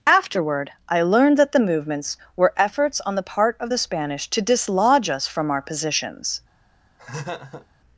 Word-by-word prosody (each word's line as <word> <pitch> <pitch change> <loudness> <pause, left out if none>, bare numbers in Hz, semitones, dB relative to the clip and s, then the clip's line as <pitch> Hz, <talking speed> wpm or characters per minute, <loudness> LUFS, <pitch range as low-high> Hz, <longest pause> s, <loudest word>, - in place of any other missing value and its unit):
Afterward 165 - +3 0.2
I 170 0 +2
learned 250 +11 +5
that 290 -1 +4
the 285 - +4
movements 155 - -2 0.2
were 185 0 +3
efforts 275 +9 +1
on 200 - -5
the 195 - -2
part 215 +5 0
of 240 - -7
the 250 0 -2
Spanish 145 -9 -3
to 225 - 0
dislodge 230 - +3
us 135 0 -2
from 155 -3 -4
our 140 -1 -1
positions. 150 - -3
190 Hz, 150 wpm, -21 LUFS, 150-240 Hz, 0.2 s, learned